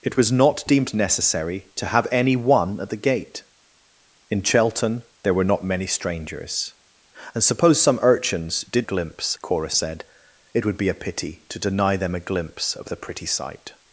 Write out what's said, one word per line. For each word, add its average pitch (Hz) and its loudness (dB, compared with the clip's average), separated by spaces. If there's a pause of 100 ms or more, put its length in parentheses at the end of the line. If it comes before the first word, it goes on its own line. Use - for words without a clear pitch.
It - 0
was 117 4
not 131 4
deemed 139 2
necessary 92 0
to 98 -6
have 113 2
any 127 2
one 117 2
at 101 -8
the 113 -6
gate. 120 -4 (840)
In 101 -2
Chelton 113 2 (200)
there 101 2
were 92 4
not 92 0
many 95 -2
strangers 82 -6 (600)
and 113 0
suppose 151 4
some 127 4
urchins 95 2
did 120 -2
glimpse, 90 -6
Cora 80 -2
said, 80 -4 (480)
it 117 0
would 101 0
be 95 2
a 85 0
pity - -8
to 98 -10
deny 98 2
them 90 -2
a 90 -4
glimpse 85 -4
of - -14
the - -6
pretty - -12
sight. - -8 (180)